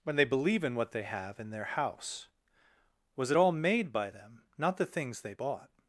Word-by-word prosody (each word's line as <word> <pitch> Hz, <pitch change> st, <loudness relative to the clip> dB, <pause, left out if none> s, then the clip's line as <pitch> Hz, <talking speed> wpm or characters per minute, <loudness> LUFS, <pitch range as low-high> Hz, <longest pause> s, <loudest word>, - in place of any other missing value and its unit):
When 150 Hz, -1 st, -3 dB
they 145 Hz, 0 st, +8 dB
believe 160 Hz, +12 st, +2 dB
in 130 Hz, -5 st, 0 dB
what 115 Hz, -1 st, -1 dB
they 110 Hz, -2 st, -4 dB
have 100 Hz, -1 st, -7 dB
in 110 Hz, -1 st, -9 dB
their 110 Hz, -1 st, -7 dB
house. -, -, -3 dB, 0.9 s
Was 130 Hz, +1 st, -1 dB
it 155 Hz, -, +6 dB
all 180 Hz, +1 st, +8 dB
made 180 Hz, +5 st, +2 dB
by 105 Hz, -2 st, -1 dB
them. 105 Hz, +3 st, -18 dB
Not 180 Hz, +5 st, +1 dB
the 185 Hz, -, +2 dB
things 135 Hz, -, -5 dB
they 105 Hz, -, -9 dB
bought. 100 Hz, -, -5 dB
130 Hz, 215 wpm, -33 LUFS, 110-165 Hz, 0.9 s, they